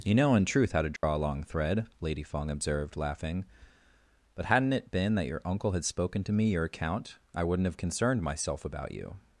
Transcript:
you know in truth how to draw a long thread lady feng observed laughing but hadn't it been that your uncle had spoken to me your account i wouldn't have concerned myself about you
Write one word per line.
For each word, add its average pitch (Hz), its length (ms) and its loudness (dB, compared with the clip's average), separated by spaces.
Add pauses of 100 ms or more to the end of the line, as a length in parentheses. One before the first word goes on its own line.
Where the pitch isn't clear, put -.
you 101 120 4
know 135 200 6
in 101 100 6
truth 127 260 2
how 80 100 2
to 78 80 0
draw 76 260 0
a - 20 0
long 73 260 -2
thread 82 420 -2 (140)
lady 78 240 -4
feng 76 260 -4
observed 73 480 -2
laughing 80 480 -4 (880)
but 87 100 -6
hadn't 131 280 4
it - 180 -4
been 98 240 2
that 87 120 2
your 71 180 -6
uncle 95 260 0
had 87 140 0
spoken 90 380 -2
to 104 80 -2
me 107 200 4
your 85 120 2
account 82 540 -4 (180)
i 87 80 0
wouldn't 90 240 2
have 87 100 -4
concerned 113 460 0
myself 73 420 -4
about 73 260 -6
you 50 260 -10 (240)